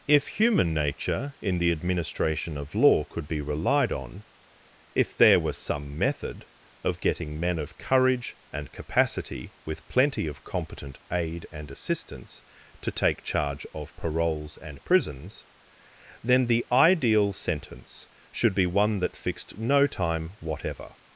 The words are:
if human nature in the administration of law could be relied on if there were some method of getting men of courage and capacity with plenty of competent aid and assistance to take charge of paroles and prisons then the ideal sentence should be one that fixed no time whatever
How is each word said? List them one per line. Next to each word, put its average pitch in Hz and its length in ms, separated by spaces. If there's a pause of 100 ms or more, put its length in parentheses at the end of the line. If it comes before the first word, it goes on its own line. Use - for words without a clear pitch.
if - 320
human 180 340
nature 82 680
in 90 180
the 85 120
administration 82 840
of 71 180
law 104 300
could 76 220
be 78 140
relied 92 500
on 65 320 (720)
if - 200
there 107 240
were 78 140
some 71 420
method 78 520 (360)
of 90 160
getting 78 400
men 87 200
of 73 180
courage 127 580 (160)
and 73 200
capacity - 920
with - 240
plenty 127 380
of 73 180
competent 76 540 (140)
aid 85 400
and 76 180
assistance - 720 (400)
to - 80
take 85 320
charge 71 540
of 76 200
paroles 80 640
and 76 260
prisons 87 600 (800)
then 127 240
the 117 240
ideal 127 600
sentence - 760 (240)
should 104 240
be 95 100
one 101 340
that 87 180
fixed - 420
no 139 260
time 82 540
whatever 76 560 (200)